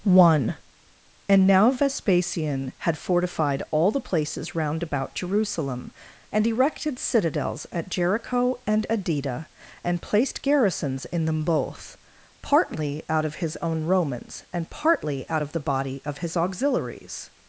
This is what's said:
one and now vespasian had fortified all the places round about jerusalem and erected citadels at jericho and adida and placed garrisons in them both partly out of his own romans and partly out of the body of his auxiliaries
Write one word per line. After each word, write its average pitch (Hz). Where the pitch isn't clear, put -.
one 165
and 196
now 190
vespasian 175
had 160
fortified 165
all 160
the 262
places -
round 160
about 143
jerusalem 175
and 214
erected 254
citadels 143
at -
jericho 247
and 214
adida 147
and 175
placed -
garrisons 196
in 165
them 156
both 151
partly 156
out 156
of 151
his 156
own 160
romans 160
and 170
partly 151
out 156
of 147
the -
body 135
of 143
his 175
auxiliaries 185